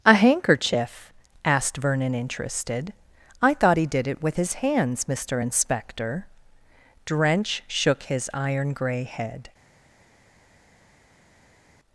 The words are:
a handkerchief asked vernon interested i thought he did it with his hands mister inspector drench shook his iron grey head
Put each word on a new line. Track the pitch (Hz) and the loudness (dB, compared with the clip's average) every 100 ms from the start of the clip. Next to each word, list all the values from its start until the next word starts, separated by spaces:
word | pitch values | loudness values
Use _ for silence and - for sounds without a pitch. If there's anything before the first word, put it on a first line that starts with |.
a | - | 6
handkerchief | 214 226 330 269 143 - 120 120 - - - _ _ | 8 6 4 4 2 2 -2 -4 -10 -20 -20 _ _
asked | 160 139 - - | 0 0 0 -2
vernon | 139 135 131 | -2 0 0
interested | 123 127 - - - - 120 175 - - _ - - | -2 -4 -8 -8 -8 -6 -6 -8 -14 -20 _ -20 0
i | 254 | 2
thought | 294 190 165 | 4 4 4
he | 156 | 2
did | 139 127 | 0 -2
it | 139 | -2
with | 156 175 | -2 -2
his | 175 | -4
hands | - 269 285 127 123 - | -2 0 0 0 -2 -4
mister | 127 - 127 | -6 -2 -4
inspector | 120 - - 117 - - 113 151 - - - - _ _ _ _ - | -2 -2 -2 -4 -6 -8 -6 -6 -10 -20 -20 -20 _ _ _ _ -4
drench | 156 156 175 214 - - | 2 2 2 0 -6 -6
shook | - 160 139 | 0 0 0
his | - 131 - | -2 -4 -4
iron | 139 139 135 139 | -6 -4 -2 -4
grey | 139 131 123 | -2 -4 -4
head | 131 - 113 127 - _ _ _ _ _ _ _ _ _ _ _ _ _ _ _ _ _ _ _ _ _ _ _ _ | -6 -8 -8 -8 -16 _ _ _ _ _ _ _ _ _ _ _ _ _ _ _ _ _ _ _ _ _ _ _ _